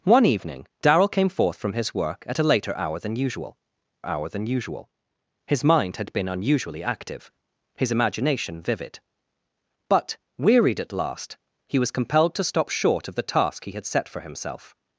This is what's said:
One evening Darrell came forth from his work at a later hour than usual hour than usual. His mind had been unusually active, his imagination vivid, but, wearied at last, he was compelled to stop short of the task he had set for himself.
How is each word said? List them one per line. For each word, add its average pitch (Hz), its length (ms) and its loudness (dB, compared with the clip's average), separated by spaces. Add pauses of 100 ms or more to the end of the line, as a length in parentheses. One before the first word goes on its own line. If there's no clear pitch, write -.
One 233 220 8
evening 131 400 0 (160)
Darrell 165 260 6
came 190 220 2
forth 92 280 0
from 101 160 -2
his 113 200 -4
work 85 340 -2
at 123 120 -4
a 156 80 2
later 113 280 0
hour 82 240 -4
than 110 160 -6
usual 117 420 -4 (460)
hour 78 260 -4
than 104 160 -4
usual. 113 440 -4 (580)
His 139 180 0
mind 139 320 2
had 104 160 -6
been 95 160 -2
unusually 92 520 -2
active, 87 500 -8 (440)
his 120 160 -2
imagination 117 680 -2
vivid, - 400 -6 (880)
but, - 280 2 (220)
wearied 180 400 4
at - 140 -6
last, 78 440 -6 (300)
he 135 120 0
was 123 120 0
compelled 156 440 2
to 185 100 -2
stop - 240 -2
short 104 400 0
of 92 80 -8
the 117 120 -4
task 107 360 0
he 95 80 -10
had 101 120 -10
set - 240 -2
for 90 120 -10
himself. - 560 -12 (220)